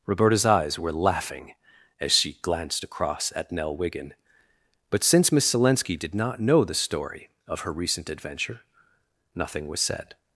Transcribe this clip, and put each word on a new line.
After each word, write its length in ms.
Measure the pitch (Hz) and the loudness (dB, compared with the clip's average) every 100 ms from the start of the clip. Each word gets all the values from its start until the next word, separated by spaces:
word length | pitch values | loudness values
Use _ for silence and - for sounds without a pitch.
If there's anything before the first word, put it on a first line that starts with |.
| - | -2
Roberta's 380 | 98 110 110 | 4 4 6
eyes 340 | 113 101 76 - | 6 4 4 -4
were 140 | 82 | -4
laughing 600 | 78 95 82 - 67 - - _ _ _ _ | 2 2 0 -6 -12 -16 -20 _ _ _ _
as 120 | 71 | 0
she 280 | - 76 71 | 2 0 -4
glanced 420 | - 85 80 - | -4 -2 -4 -6
across 480 | - - 76 76 - | -8 -4 -4 -2 -6
at 160 | - 82 | -6 -6
Nell 240 | 87 78 | -4 -4
Wiggin, 380 | 76 87 73 71 - _ _ _ _ _ _ _ | -2 -4 -4 -12 -18 _ _ _ _ _ _ _
but 140 | - | 0
since 280 | - 170 170 | 6 6 6
Miss 140 | 147 | 4
Selenski 520 | - 120 127 131 - 80 | 2 4 4 4 0 -6
did 180 | 78 | -4
not 240 | 104 117 - | -4 -4 -2
know 260 | 113 156 | 4 4
the 80 | 90 | 4
story 560 | 78 - 80 69 - - _ - | -2 -2 -4 -6 -10 -18 _ -8
of 140 | 80 | -6
her 100 | 92 | -6
recent 380 | 78 87 - 80 | -4 -4 -4 -6
adventure, 520 | 76 73 71 - 120 _ _ _ _ _ _ _ | -10 -10 -8 -8 -8 _ _ _ _ _ _ _
nothing 320 | 87 80 76 76 | -8 -6 -6 -8
was 140 | 78 | -4
said. 340 | - - - - _ | -4 -4 -8 -20 _